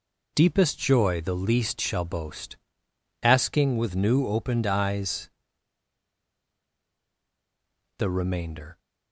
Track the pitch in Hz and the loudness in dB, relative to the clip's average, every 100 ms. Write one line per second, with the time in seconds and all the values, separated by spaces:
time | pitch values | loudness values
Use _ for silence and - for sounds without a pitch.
0 | _ _ _ - 170 - 175 - - 131 | _ _ _ 2 2 4 0 -2 0 2
1 | 98 87 85 90 95 120 113 - - 95 | 2 0 -4 -2 0 0 0 -6 -4 -4
2 | 85 85 80 - - - _ _ _ _ | -4 -6 -6 -12 -16 -20 _ _ _ _
3 | _ _ 117 127 - 147 139 117 113 90 | _ _ 4 4 4 0 0 0 0 0
4 | 101 127 120 107 - 120 104 98 98 101 | 2 2 0 -2 0 0 0 0 0 -2
5 | 95 - - _ _ _ _ _ _ _ | -4 -8 -12 _ _ _ _ _ _ _
6 | _ _ _ _ _ _ _ _ _ _ | _ _ _ _ _ _ _ _ _ _
7 | _ _ _ _ _ _ _ _ _ - | _ _ _ _ _ _ _ _ _ -4
8 | 101 90 92 90 82 76 76 - _ _ | -2 0 -2 -2 -4 -10 -14 -20 _ _
9 | _ | _